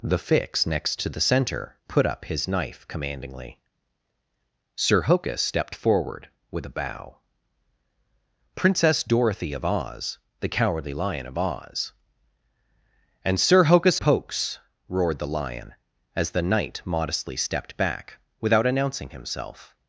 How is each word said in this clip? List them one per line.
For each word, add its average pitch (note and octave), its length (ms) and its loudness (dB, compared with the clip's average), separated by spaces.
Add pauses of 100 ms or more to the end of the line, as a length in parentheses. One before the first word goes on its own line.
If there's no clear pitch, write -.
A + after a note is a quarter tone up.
The F2 140 2
Fix - 480 0
next - 360 -2
to - 80 -2
the - 120 -6
center B2 540 0 (120)
put C3 200 2
up - 180 -6
his - 220 -4
knife F#2+ 400 -4
commandingly. C2+ 720 -8 (1160)
Sir F#2 280 2
Hokus D3+ 400 2
stepped - 320 -4
forward D#2 540 -2 (200)
with E2 160 -4
a C#2 80 -10
bow: G#1 460 -8 (1400)
"Princess E3+ 480 2
Dorothy A2+ 500 0
of C2 100 -4
Oz, C#2 560 -4 (220)
the F#2+ 80 -2
Cowardly D#2+ 460 0
Lion D2+ 320 -2
of C2 100 -10
Oz." - 560 -4 (1300)
"And F#2+ 120 2
Sir F#3 260 6
Hokus E3+ 360 6
Pokes," - 580 0 (320)
roared F2 300 0
the D2 100 -4
Lion B1 460 -6 (400)
as F2 160 0
the F2+ 100 0
Knight E2+ 420 0
modestly D#2+ 540 -4
stepped - 400 -4
back D#2 400 -4 (240)
without A2 240 4
announcing C3 460 0
himself. - 640 -10 (140)